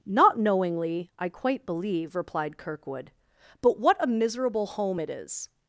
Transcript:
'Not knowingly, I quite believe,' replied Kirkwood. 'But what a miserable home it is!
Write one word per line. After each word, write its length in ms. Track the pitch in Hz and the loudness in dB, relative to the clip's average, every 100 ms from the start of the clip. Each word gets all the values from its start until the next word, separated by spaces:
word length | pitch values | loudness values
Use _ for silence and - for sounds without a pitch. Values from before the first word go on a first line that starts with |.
'Not 340 | - 208 392 233 | -2 6 6 6
knowingly, 720 | 214 190 180 170 165 170 175 - | 2 2 2 -2 -2 -4 -6 -8
I 100 | 180 | -8
quite 360 | - 254 262 | -2 -2 -2
believe,' 500 | - 170 202 170 160 | -4 -4 -2 -4 -2
replied 420 | 180 165 165 151 156 | -6 -4 -4 -4 -8
Kirkwood. 540 | - 151 - 135 131 _ _ _ - _ | -10 -10 -8 -10 -12 _ _ _ -20 _
'But 180 | 247 - | 2 4
what 240 | 262 381 | 2 4
a 40 | 302 | 2
miserable 580 | 226 226 240 254 214 | 2 0 0 -2 -2
home 340 | 202 - 202 180 | -4 -2 -2 -2
it 120 | 151 | -4
is! 400 | 131 78 - - _ | -8 -12 -14 -14 _